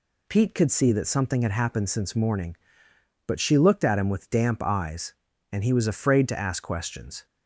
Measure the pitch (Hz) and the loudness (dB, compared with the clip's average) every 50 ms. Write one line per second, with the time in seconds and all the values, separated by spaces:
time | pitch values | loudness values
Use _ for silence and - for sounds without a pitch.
0 | _ _ _ _ _ _ - 208 226 190 _ - 170 135 - - 135 123 107 104 | _ _ _ _ _ _ 2 2 2 2 _ 0 0 2 2 2 2 2 2 2
1 | 82 - - 139 131 123 139 123 120 110 98 120 120 117 - 113 104 92 - 113 | -2 -2 -2 -2 0 0 0 0 0 0 0 -2 -2 -2 -2 -4 -4 -2 -4 -4
2 | 101 - - 113 110 113 110 98 87 85 85 _ _ _ _ _ _ _ _ _ | -6 -2 -2 0 0 0 0 -2 -4 -6 -10 _ _ _ _ _ _ _ _ _
3 | _ _ _ _ _ - - - - - 151 139 151 196 202 - - 120 104 101 | _ _ _ _ _ -6 -4 -4 0 2 4 6 6 6 4 4 0 0 2 2
4 | 98 98 98 90 - _ - 113 117 120 113 - - 95 104 98 85 78 80 85 | 2 0 -2 -4 -6 _ 0 0 2 2 0 -2 -2 -2 -2 -2 -4 -6 -8 -10
5 | - - _ _ _ _ _ _ _ _ - 101 98 123 127 123 110 110 101 - | -12 -14 _ _ _ _ _ _ _ _ -6 -4 0 2 2 2 2 0 -4 -2
6 | - 139 135 139 135 120 117 - 101 95 87 - - - 92 85 85 - - 69 | 0 4 4 4 4 2 -2 -6 -6 -6 -6 -8 -8 -6 -6 -6 -6 -8 -12 -14
7 | 60 67 - - _ _ _ _ _ | -16 -14 -16 -18 _ _ _ _ _